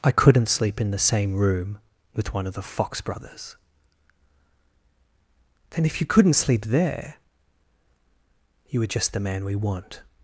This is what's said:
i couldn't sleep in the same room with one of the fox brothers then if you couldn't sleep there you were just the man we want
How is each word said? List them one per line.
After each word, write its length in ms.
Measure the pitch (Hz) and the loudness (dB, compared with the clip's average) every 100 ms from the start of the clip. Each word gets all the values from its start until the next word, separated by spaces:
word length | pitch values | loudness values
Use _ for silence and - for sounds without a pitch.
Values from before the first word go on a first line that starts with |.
i 80 | 143 | 2
couldn't 360 | - 147 123 117 | 6 6 6 2
sleep 340 | - 107 - | 0 0 0
in 100 | 107 | -2
the 60 | 98 | 0
same 380 | - 107 101 | 0 0 0
room 440 | 95 101 92 92 101 _ _ _ | 2 2 0 -4 -10 _ _ _
with 180 | - - | -6 -4
one 140 | 98 95 | -4 -6
of 60 | |
the 80 | 98 | -8
fox 400 | - - 107 - | -10 -4 -4 -4
brothers 560 | - - 117 - - - _ _ _ _ _ _ _ _ _ _ _ _ _ _ _ _ _ _ _ _ _ | -8 -10 -12 -16 -18 -20 _ _ _ _ _ _ _ _ _ _ _ _ _ _ _ _ _ _ _ _ _
then 140 | - | -2
if 160 | 160 - | -2 -2
you 60 | 156 | 2
couldn't 260 | - 190 | 4 6
sleep 340 | 147 - 117 107 | 4 2 0 2
there 500 | 131 175 - - - _ _ _ _ _ _ _ _ _ _ _ _ _ _ _ | 0 0 -4 -12 -18 _ _ _ _ _ _ _ _ _ _ _ _ _ _ _
you 100 | 127 | -2
were 80 | 110 | -2
just 260 | 95 - | -2 -4
the 60 | 101 | -4
man 240 | 101 95 | -4 -4
we 120 | 98 101 | -4 -2
want 460 | 104 92 - - - _ | -2 -4 -8 -20 -20 _